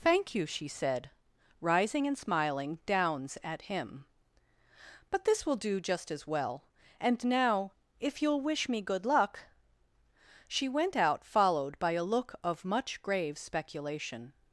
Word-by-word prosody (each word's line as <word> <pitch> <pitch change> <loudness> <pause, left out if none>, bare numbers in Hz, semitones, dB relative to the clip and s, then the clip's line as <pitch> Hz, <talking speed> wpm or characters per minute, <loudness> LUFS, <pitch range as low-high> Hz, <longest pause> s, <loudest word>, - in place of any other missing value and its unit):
"Thank 350 +4 +4
you," 185 -9 0
she 150 0 -5
said, 135 -1 -2 0.5
rising 195 - +3
and 280 -1 -1
smiling 150 - -1
downs 165 -9 +1
at 160 -1 -6
him. 150 -8 -6 1.0
"But 390 -1 -1
this 435 -3 +4
will 290 -3 +2
do 205 -4 -1
just 180 -1 -2
as 150 -2 -7
well. 150 -1 -2 0.4
And 240 0 +2
now, 235 -6 +3 0.3
if 280 +3 -3
you'll 295 -1 +3
wish 300 -1 0
me 230 -3 0
good 195 0 -3
luck..." 265 -7 +4 1.1
She 270 -2 0
went 315 +8 +1
out - - +3
followed 160 -9 +3
by 170 -1 +2
a 170 0 0
look 235 +6 0
of 170 -1 -2
much 215 +8 -2
grave 175 -7 -1
speculation. 150 -6 -6
190 Hz, 150 wpm, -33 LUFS, 155-255 Hz, 1.1 s, Thank